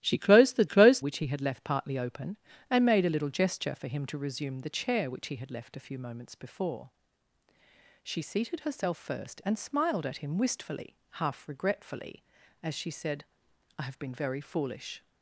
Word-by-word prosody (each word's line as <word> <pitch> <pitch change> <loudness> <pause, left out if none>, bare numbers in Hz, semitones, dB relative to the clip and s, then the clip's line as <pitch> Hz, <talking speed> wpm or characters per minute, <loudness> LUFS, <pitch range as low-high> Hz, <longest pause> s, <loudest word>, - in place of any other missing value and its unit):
She - - +2
closed 240 +6 +9
the 220 - +5
closed 225 +7 +9
which 140 0 -4
he 155 - -3
had 140 +1 -4
left 135 -6 -4
partly 135 -1 -3
open, 125 - -7 0.3
and 245 -1 +5
made 215 -6 +6
a 175 - +2
little 150 -2 -1
gesture 185 +6 -1
for - - -9
him 140 +2 -5
to 145 +3 -7
resume 140 -1 -6
the 150 - -8
chair 220 - -1
which 130 - -9
he 145 - -7
had 130 +1 -12
left 120 +2 -11
a 135 - -13
few 135 - -10
moments 120 -1 -11
before. - - -7 1.1
She 165 - -5
seated 230 - -4
herself 200 - -3
first - - -9
and 210 +3 -1
smiled 290 - -1
at 130 - -6
him 150 +4 -5
wistfully, 250 +2 -3 0.2
half - - -4
regretfully, 185 +8 -6 0.4
as 160 -3 -5
she 165 - -5
said: 150 -1 -6 0.5
"I - - -5
have 135 -1 -10
been 135 -4 -8
very 135 +1 -4
foolish. 145 -3 -7
150 Hz, 190 wpm, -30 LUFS, 135-205 Hz, 1.1 s, closed